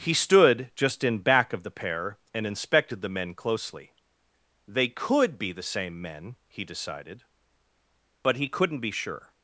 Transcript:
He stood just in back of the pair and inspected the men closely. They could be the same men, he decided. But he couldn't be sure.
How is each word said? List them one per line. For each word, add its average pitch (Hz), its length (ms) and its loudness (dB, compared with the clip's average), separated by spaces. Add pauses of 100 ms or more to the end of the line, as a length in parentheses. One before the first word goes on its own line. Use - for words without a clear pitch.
He 160 140 -2
stood 131 600 6
just - 280 0
in 113 160 0
back 127 340 4
of 95 80 -6
the 95 80 -10
pair 90 480 -6 (160)
and 110 140 -4
inspected 104 560 0
the 107 40 -6
men 92 280 -6
closely. 92 560 -6 (760)
They 127 200 0
could 226 500 0
be 95 140 -4
the 87 100 -10
same 87 400 -6
men, 85 360 -12 (100)
he - 180 -12
decided. 82 560 -12 (1000)
But 127 160 2
he 139 100 -4
couldn't 156 320 -2
be 113 120 -4
sure. - 420 -10 (100)